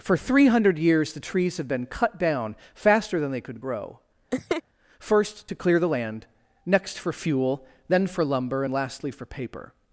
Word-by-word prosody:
For 185 - +2
three 275 - +6
hundred 215 -9 +5
years 160 -2 +3
the 150 - -11
trees 180 +4 -1
have 160 -5 -6
been 125 -1 -3
cut 215 - -2
down 130 - -1 0.2
faster 210 -3 +3
than 145 -2 -2
they 125 -2 -4
could 120 -3 -14
grow, 130 0 -7 1.0
first 210 0 +1
to 195 - -8
clear 175 -2 +3
the 175 0 +1
land, 115 -6 -4 0.4
next 195 +2 +1
for 170 - -4
fuel, 135 -6 -1 0.2
then 185 +2 +4
for 180 -2 -1
lumber 135 -1 -1
and 135 - -2
lastly 135 +1 -4
for - - -14
paper. - - -11
160 Hz, 180 wpm, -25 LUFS, 135-190 Hz, 1.0 s, three